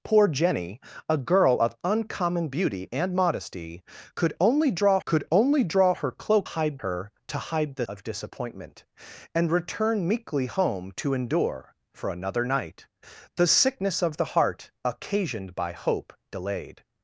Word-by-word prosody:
Poor 215 -2 +6
Jenny, 130 - -1 0.3
a 155 - +2
girl 145 -2 +4
of 115 0 +2
uncommon 180 -4 0
beauty 130 - -2
and 175 +9 -1
modesty, 90 - -2 0.3
could 165 -3 0
only 270 - +4
draw 195 +2 +4
could 155 -3 +1
only 255 - +5
draw 185 +1 +4
her 145 -6 -3
cloak 210 - +1
hide 155 -5 -3
her 95 -4 -5 0.2
to 145 - -4
hide 155 -2 -3
the 120 - -2
of 100 0 -11
disappointment 105 -2 -9 0.5
and 165 -1 +2
return 195 +3 0
meekly 175 - -1
home 95 - -1
to 140 - -1
endure 125 -2 -2 0.2
for - - -5
another 95 +6 -2
night 125 -11 -3 0.5
the 175 - +4
sickness 195 - +4
of 165 -3 0
the - - +1
heart - - 0
occasioned 115 - -3
by 85 0 -3
hope - - -3 0.2
delayed. 100 +1 -6
160 Hz, 150 wpm, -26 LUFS, 115-190 Hz, 0.5 s, Poor